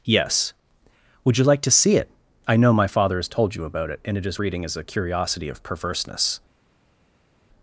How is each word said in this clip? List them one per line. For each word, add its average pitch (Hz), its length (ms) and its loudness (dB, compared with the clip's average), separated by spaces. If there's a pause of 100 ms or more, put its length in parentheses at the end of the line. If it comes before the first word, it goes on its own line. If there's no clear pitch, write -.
"Yes. - 500 0 (680)
Would 120 140 2
you 131 60 4
like 143 180 4
to 131 100 0
see - 240 4
it? - 140 0 (380)
I 113 100 4
know 120 160 6
my 104 140 4
father 98 300 2
has 87 100 -4
told 104 280 -2
you 82 100 -8
about 80 260 -6
it, 73 120 -10
and 104 140 -4
it 92 80 -6
is 95 160 -6
reading 90 260 -4
as 80 140 -8
a 78 80 -10
curiosity 87 640 -4
of - 140 -12
perverseness." - 760 -6 (1200)